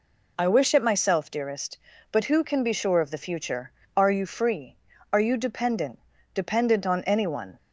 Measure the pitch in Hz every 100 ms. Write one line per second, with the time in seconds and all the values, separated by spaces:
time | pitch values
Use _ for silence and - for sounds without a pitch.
0 | _ _ _ - 160 226 269 285 233 202
1 | - 165 - 147 139 143 - - - -
2 | _ 220 214 311 311 277 233 220 196 175
3 | 147 151 - 170 - 123 127 _ _ -
4 | 196 196 190 - 233 180 123 _ _ _
5 | _ 208 220 247 247 - 240 220 143 117
6 | _ _ _ - 180 220 240 220 190 180
7 | - 208 196 139 95 - _